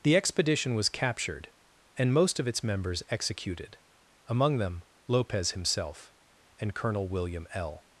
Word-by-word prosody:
The 150 Hz, +2 st, +7 dB
expedition 155 Hz, -8 st, +4 dB
was 105 Hz, -3 st, +4 dB
captured, -, -, -2 dB, 0.5 s
and 125 Hz, -1 st, +3 dB
most 170 Hz, +6 st, +5 dB
of -, -, -1 dB
its 120 Hz, +1 st, 0 dB
members 95 Hz, -6 st, -2 dB
executed, -, -, -4 dB, 0.5 s
among 135 Hz, +4 st, +3 dB
them 90 Hz, -5 st, -3 dB, 0.2 s
Lopez 115 Hz, -7 st, +2 dB
himself, 90 Hz, -3 st, -2 dB, 0.5 s
and 105 Hz, -2 st, -4 dB
Colonel 105 Hz, -4 st, -2 dB
William 90 Hz, -2 st, -5 dB
L. -, -, -7 dB
110 Hz, 135 wpm, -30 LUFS, 95-130 Hz, 0.5 s, The